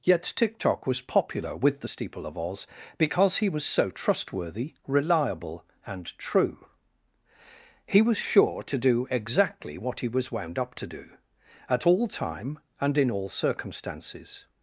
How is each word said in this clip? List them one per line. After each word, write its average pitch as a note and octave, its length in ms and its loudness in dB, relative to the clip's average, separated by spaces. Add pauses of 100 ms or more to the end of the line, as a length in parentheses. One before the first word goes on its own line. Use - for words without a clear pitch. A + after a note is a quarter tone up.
Yet F3+ 320 2
Tik A3 220 0
tok - 300 0
was C3 140 -2
popular D#2+ 540 -2
with C3 260 2
the A#2 60 -6
steeple F#2+ 400 -6
of D#2 120 -6
Oz F2 300 -6 (300)
because F3 400 2
he G#3 120 0
was D3+ 160 -2
so G#2+ 260 0
trustworthy, G#2 840 -4 (120)
reliable C3+ 800 0 (200)
and F#2 220 -8 (100)
true; - 500 0 (1200)
he G3+ 140 8
was A3 160 4
sure G#2 460 4
to - 140 -2
do B2 340 4
exactly A#2 680 -2
what A#2 240 -6
he B2 80 -2
was B2 220 -2
wound F#2 280 -6
up B2+ 160 -6
to - 120 -8
do, D2 260 -14 (560)
at B2+ 180 2
all G3 200 4
time G#2 520 -6 (200)
and C#3+ 180 0
in C3+ 140 4
all G2 180 -4
circumstances. - 1160 -6 (180)